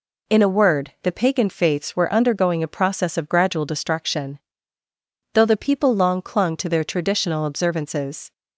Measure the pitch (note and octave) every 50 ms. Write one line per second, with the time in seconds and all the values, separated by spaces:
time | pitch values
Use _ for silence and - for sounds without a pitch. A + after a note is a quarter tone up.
0 | _ _ _ _ _ _ G#3+ A3 G#3 G3 F#3 G#3 G#3+ F#3 D#3 C#3+ C#3 - _ _
1 | - F#3 F3 - G#3+ C4 C4+ B3+ A3 F#3+ - - F3+ D#3+ D3 D3 - - - F3
2 | F3 - - A3 A#3+ A#3+ A3+ F#3+ F#3+ F3+ F3 E3 D#3+ D#3+ - - F#3+ F#3+ G3 -
3 | - E3 - F3 D3 - - F3 F#3 F#3+ - - D#3 C#3+ D#3 - - - D#3+ D#3+
4 | _ - - D#3 C#3 C3+ C#3+ - _ _ _ _ _ _ _ _ _ _ _ _
5 | _ _ _ _ _ _ _ A3 A3 G#3+ A3 - - - C#4+ - - C4 A#3 G3
6 | F#3 F3+ F#3 F#3 - - - G#3+ F#3+ E3+ D#3+ - - E3+ E3 D#3+ D#3 - - F#3
7 | E3 F#3+ G#3 - - F3+ D#3+ D#3 D#3 D3+ C#3+ - F3+ E3+ E3 E3 D3+ - - D3+
8 | C#3 C3+ - - - - _ _ _ _ _